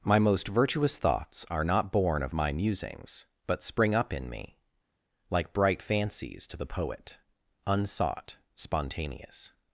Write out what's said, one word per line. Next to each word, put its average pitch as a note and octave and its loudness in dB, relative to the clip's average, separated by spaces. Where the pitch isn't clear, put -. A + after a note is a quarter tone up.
My G2+ 6
most G#2 4
virtuous C3+ 2
thoughts - 0
are D#2 0
not F#2 2
born E2+ 2
of C2+ -4
my D2+ 0
musings, - -2
but - 0
spring G#2+ 2
up A#2 0
in C2 -6
me, A1 -12
like F2+ 0
bright G2 2
fancies G#2 -2
to - -10
the D2 -4
poet; - -6
unsought, G2+ 0
spontaneous. - -4